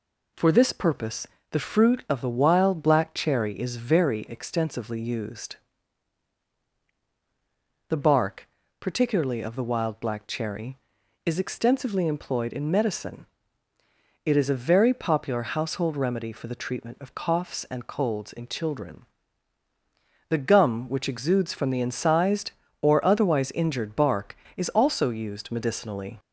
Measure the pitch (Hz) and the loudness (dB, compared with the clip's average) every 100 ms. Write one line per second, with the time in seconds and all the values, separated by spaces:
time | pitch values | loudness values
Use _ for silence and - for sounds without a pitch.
0 | _ _ _ - 165 165 254 - 175 147 | _ _ _ 0 4 6 4 2 -2 0
1 | 110 - - _ _ 151 - 214 233 247 | -6 -8 -14 _ _ -6 0 4 4 4
2 | - 127 127 120 147 180 190 175 156 156 | -2 -2 -2 2 4 6 4 2 4 4
3 | 160 - - 131 107 101 123 120 120 165 | 2 -4 0 0 0 -2 -6 -6 2 4
4 | 165 110 - 117 - 170 160 - 113 113 | 4 0 -6 -12 -6 -2 -2 -4 -6 -6
5 | 117 117 107 117 - - _ _ _ _ | -4 -4 -6 -10 -14 -18 _ _ _ _
6 | _ _ _ _ _ _ _ _ _ _ | _ _ _ _ _ _ _ _ _ _
7 | _ _ _ _ _ _ _ _ _ 151 | _ _ _ _ _ _ _ _ _ 2
8 | 147 139 98 - - _ _ _ 190 - | 4 4 2 -6 -20 _ _ _ -8 0
9 | 240 190 135 117 107 113 120 117 113 104 | 0 2 0 -2 -4 -6 -2 0 -2 -2
10 | 117 107 - - 110 104 117 131 _ _ | -4 -4 -8 -6 -6 -6 -10 -14 _ _
11 | _ _ - 160 185 - 233 269 240 196 | _ _ -4 -4 -6 0 2 2 0 -2
12 | 165 151 - 123 117 - 147 190 220 - | 0 -2 -2 -2 -2 -4 0 0 0 -4
13 | 98 - - _ _ _ _ _ _ _ | -10 -12 -20 _ _ _ _ _ _ _
14 | _ _ - 147 135 135 127 180 233 247 | _ _ 0 2 2 -2 4 4 4 2
15 | - 151 - 120 117 156 160 - 170 147 | 0 0 0 -4 -2 -4 -4 -2 -2 0
16 | 131 120 113 107 117 120 - 127 117 - | -2 -2 -6 -8 -10 -8 -6 -6 -8 -14
17 | 135 - - 170 180 - - 123 - - | -14 -8 -2 -2 -2 -10 -8 -10 -8 -4
18 | 127 107 104 - 120 - 160 131 87 73 | -2 -2 -8 -14 -10 -6 -4 -4 -10 -14
19 | _ _ _ _ _ _ _ _ _ _ | _ _ _ _ _ _ _ _ _ _
20 | _ _ _ 160 131 202 147 113 127 131 | _ _ _ -4 4 6 6 0 -4 -4
21 | - 117 135 196 175 - 135 127 123 - | -4 -6 0 2 0 -2 -2 0 -2 0
22 | 165 160 185 208 - _ _ _ 147 151 | 2 2 2 -2 -6 _ _ _ 2 4
23 | - 208 196 147 131 - 165 131 107 107 | 4 2 2 2 0 -2 -2 -2 -4 0
24 | 147 101 - - - - 180 214 285 - | 2 0 -4 -20 -16 -6 -2 2 2 2
25 | 135 110 110 104 - 117 113 - 110 98 | -2 -2 -6 -8 -6 -2 -2 -4 -8 -8
26 | 95 110 _ | -8 -12 _